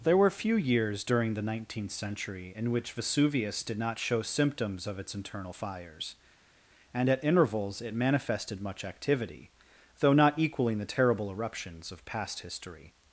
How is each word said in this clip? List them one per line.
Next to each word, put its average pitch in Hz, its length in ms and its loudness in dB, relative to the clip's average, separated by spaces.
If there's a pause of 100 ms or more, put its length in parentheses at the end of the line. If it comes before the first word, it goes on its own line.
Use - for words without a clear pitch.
There 165 140 6
were 196 140 6
few 214 240 0
years 117 480 2
during 117 320 2
the 107 80 -2
nineteenth 110 480 -4
century 95 640 -8
in 113 140 -2
which 120 220 -2
Vesuvius 131 720 0
did 107 160 -4
not 113 200 -2
show 113 240 0
symptoms 113 640 -2
of 101 120 -6
its - 160 -8
internal 98 380 -8
fires, 87 640 -10 (760)
and 127 160 2
at 131 160 2
intervals 110 580 2
it 113 120 -8
manifested 120 680 0
much 98 240 -8
activity, 95 680 -4 (480)
though 139 140 6
not 147 260 6
equaling 120 400 2
the 104 60 -4
terrible 107 440 2
eruptions 95 640 -8
of 90 120 -16
past - 360 -6
history. 82 540 -14 (180)